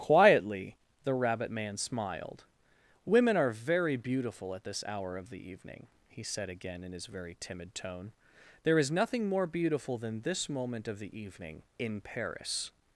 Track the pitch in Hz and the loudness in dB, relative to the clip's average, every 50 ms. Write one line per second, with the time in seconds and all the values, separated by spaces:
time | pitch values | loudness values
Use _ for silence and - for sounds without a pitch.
0 | - - 147 170 202 214 160 113 87 104 104 95 98 - - _ _ _ _ _ | 6 8 8 10 12 10 10 8 4 0 -4 -4 -6 -8 -12 _ _ _ _ _
1 | _ 139 131 127 123 117 113 110 117 110 110 110 107 104 101 104 - - 123 117 | _ 0 2 2 2 2 2 0 -2 -4 -4 -4 -4 -4 -4 -6 -6 -4 -2 -4
2 | 104 95 87 - - - - - - _ _ _ _ _ _ _ _ _ _ _ | -2 -4 -4 -6 -8 -10 -12 -14 -20 _ _ _ _ _ _ _ _ _ _ _
3 | _ 180 190 240 247 240 214 180 143 123 110 110 117 139 170 180 175 156 139 123 | _ 4 4 6 6 6 4 4 4 2 0 -2 0 0 2 2 2 2 0 -2
4 | 110 127 127 135 120 117 - - 95 92 92 95 _ 101 101 - - 101 104 101 | -2 -2 -2 0 0 -2 -6 -6 -8 -8 -8 -8 _ -8 -8 -6 -6 -6 -6 -4
5 | 95 92 90 92 90 - 98 - - 90 95 - - - - - - - _ _ | -4 -4 -6 -6 -8 -10 -12 -12 -12 -12 -14 -14 -14 -16 -16 -16 -18 -20 _ _
6 | _ _ - - 110 - - 110 101 90 90 90 - 95 87 87 90 90 92 87 | _ _ -14 -12 -8 -6 -6 -6 -4 -6 -8 -8 -8 -8 -8 -8 -8 -8 -8 -10
7 | - - 104 92 87 85 - _ - - 95 87 85 90 - - - 95 90 90 | -10 -10 -10 -10 -10 -10 -10 _ -10 -10 -8 -10 -10 -10 -12 -10 -8 -8 -8 -8
8 | 92 110 - _ _ _ _ - - - - _ _ 160 160 160 143 131 156 180 | -10 -12 -14 _ _ _ _ -20 -20 -20 -20 _ _ 4 6 6 6 4 2 2
9 | 220 - - 240 220 196 190 190 185 165 156 175 170 165 156 139 - - 123 113 | 2 2 0 -2 0 0 2 0 0 0 0 0 2 2 2 0 0 -4 -4 -4
10 | 117 113 110 110 113 160 185 - - - 147 131 127 123 120 113 107 117 104 101 | -4 -4 -6 -4 -2 -2 -2 -2 -4 -2 -2 -2 -2 -4 -4 -6 -6 -6 -6 -6
11 | 107 - - 110 107 98 - - 90 80 78 - - _ _ - 120 113 107 101 | -8 -10 -10 -10 -10 -12 -12 -12 -12 -12 -12 -14 -18 _ _ -4 -4 -4 -4 -6
12 | - - - 123 110 87 - - - - - - - - _ _ _ _ _ | -8 -8 -6 -4 -4 -4 -6 -8 -6 -4 -4 -4 -4 -6 _ _ _ _ _